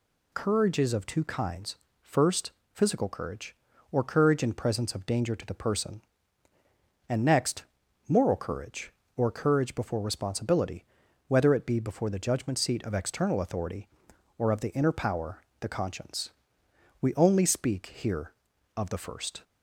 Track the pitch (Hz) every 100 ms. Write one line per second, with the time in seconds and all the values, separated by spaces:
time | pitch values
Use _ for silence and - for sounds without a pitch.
0 | _ _ _ - 196 220 214 151 131 113
1 | - 160 160 - 95 87 104 - _ _
2 | _ - 156 185 - _ _ - 208 -
3 | 101 - 82 107 - _ _ _ _ 147
4 | 127 160 156 151 123 - 123 113 117 104
5 | 92 120 117 110 - - 113 104 - 104
6 | _ _ _ _ _ _ _ _ _ _
7 | - 117 127 151 - - - _ _ _
8 | - 190 262 95 - 69 - - - _
9 | _ - 120 - 147 143 131 - - 113
10 | 104 - 101 98 110 175 95 90 _ _
11 | _ _ _ 131 143 135 - 117 113 -
12 | 110 98 120 127 - 131 - 120 - 101
13 | - - 190 120 87 92 85 98 - _
14 | - _ _ - 113 110 113 135 156 156
15 | 113 87 80 87 _ _ 107 - 95 -
16 | - - - _ _ _ _ _ _ _
17 | 131 139 175 190 180 - 131 95 - -
18 | 117 82 - _ _ _ _ - 98 95
19 | - - - - _ _